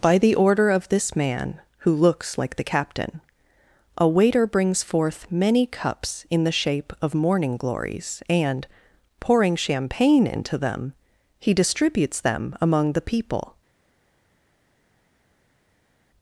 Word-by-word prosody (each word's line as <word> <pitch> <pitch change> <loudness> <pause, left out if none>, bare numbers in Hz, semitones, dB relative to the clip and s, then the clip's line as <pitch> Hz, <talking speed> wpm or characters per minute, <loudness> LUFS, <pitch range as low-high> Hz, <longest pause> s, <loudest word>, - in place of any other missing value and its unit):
By 170 +1 +6
the 220 +2 +5
order 200 +2 +4
of 190 -1 0
this 200 0 0
man, 145 +3 -3 0.2
who 170 - +2
looks 170 +2 +2
like - - -4
the - - -4
captain, - - -4 0.8
a 170 - +4
waiter 225 +8 +4
brings 190 -3 +1
forth 160 -2 -3
many 215 +8 +3
cups - - -6
in 165 -1 +1
the 165 - 0
shape 145 -2 -1
of 160 0 -2
morning 155 -5 0
glories, 125 -1 -6
and, 140 -6 0 0.5
pouring 215 -8 +3
champagne 200 - +3
into 155 - -5
them, 135 0 -5 0.4
he 210 - +1
distributes 300 - +1
them - - -3
among 155 -2 +2
the 165 - -1
people. 230 +5 -5
170 Hz, 125 wpm, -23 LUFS, 155-205 Hz, 0.8 s, By